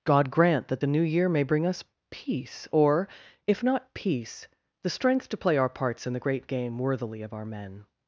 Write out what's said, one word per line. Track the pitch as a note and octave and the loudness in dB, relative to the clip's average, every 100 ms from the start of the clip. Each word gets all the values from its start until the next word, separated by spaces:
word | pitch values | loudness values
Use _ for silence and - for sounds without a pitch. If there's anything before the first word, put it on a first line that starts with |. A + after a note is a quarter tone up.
God | - C#3+ C#3 | 4 4 4
grant | D#3+ F3 C#3+ - | 4 4 4 0
that | C3 | -2
the | C#3+ | 0
New | D3+ | 2
Year | E3 E3 F3+ | 2 2 2
may | D#3 | 2
bring | C#3 D3+ | 2 0
us | E3+ F3+ - _ _ | 0 -4 -10 _ _
Peace, | - C#4+ C#3 B2 - - | -12 -6 -4 -6 -16 -2
or, | D#3 D3 D3+ G3 - - _ - | 4 4 4 -2 -12 -20 _ -2
if | G3+ | 0
not | B3 C4 - | 2 0 -4
Peace, | - G3+ C3 A2+ - - _ _ _ | -6 -2 -2 -4 -16 -20 _ _ _
the | C3+ | -6
strength | - B3+ C4 - | 0 0 0 -2
to | A3 | -4
play | F#3+ D3 | 0 2
our | C3 | 0
parts | - C3 A#2 B2+ | 0 -4 -4 -6
in | |
the | B2 | -4
great | C#3 C3+ - | -2 -4 -4
game | C3 B2 A#2 | -4 -4 -4
worthily | C3 B2+ A#2 A2 | -4 -2 -6 -8
of | G#2+ | -10
our | G#2+ | -10
men! | A2 G#2+ G2 G2 G#2 _ | -10 -10 -10 -14 -20 _